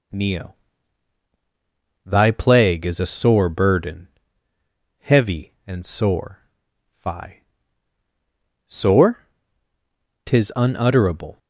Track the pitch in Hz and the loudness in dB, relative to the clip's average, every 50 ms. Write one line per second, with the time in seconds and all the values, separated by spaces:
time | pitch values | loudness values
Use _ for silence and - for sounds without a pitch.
0 | _ _ - 98 101 98 95 82 - - _ _ _ _ _ _ _ _ _ _ | _ _ -6 -4 -4 -4 -4 -6 -8 -14 _ _ _ _ _ _ _ _ _ _
1 | _ _ _ _ _ _ _ _ _ _ _ _ _ _ _ _ _ _ _ _ | _ _ _ _ _ _ _ _ _ _ _ _ _ _ _ _ _ _ _ _
2 | _ 98 95 101 107 113 113 - - 127 123 123 113 95 87 82 82 87 85 - | _ -2 2 2 2 2 0 0 2 4 4 6 4 2 0 -2 -4 -6 -4 -4
3 | 92 - - - - 120 113 104 95 85 80 - 95 98 95 87 78 82 80 85 | -6 -6 -6 0 2 2 4 4 2 0 0 0 2 2 2 0 -2 -6 -14 -14
4 | 87 _ _ _ _ _ _ _ _ _ _ _ _ _ _ _ _ _ _ _ | -20 _ _ _ _ _ _ _ _ _ _ _ _ _ _ _ _ _ _ _
5 | _ - 143 143 123 104 90 78 - _ _ _ _ - 92 90 87 - - - | _ 2 2 2 2 0 -6 -6 -8 _ _ _ _ -12 -12 -12 -10 -12 -6 -2
6 | 107 101 92 85 - - 98 _ _ _ _ _ _ _ _ _ _ _ _ _ | 0 0 0 -2 -6 -12 -20 _ _ _ _ _ _ _ _ _ _ _ _ _
7 | _ 90 87 87 - 95 95 _ _ _ _ _ _ _ _ _ _ _ _ _ | _ -10 -10 -10 -14 -18 -20 _ _ _ _ _ _ _ _ _ _ _ _ _
8 | _ _ _ _ _ _ _ _ _ _ _ _ _ _ - - - 101 95 120 | _ _ _ _ _ _ _ _ _ _ _ _ _ _ -12 -2 0 2 4 6
9 | 170 220 240 _ _ _ _ _ _ _ _ _ _ _ _ _ _ _ _ _ | 4 4 2 _ _ _ _ _ _ _ _ _ _ _ _ _ _ _ _ _
10 | _ _ _ _ _ - - 120 107 - - 120 123 127 127 - 120 123 131 131 | _ _ _ _ _ 0 0 0 0 -2 -2 -2 -2 -2 -2 0 0 2 2 4
11 | 104 90 82 80 78 76 - _ _ | 2 2 -2 -4 -10 -16 -16 _ _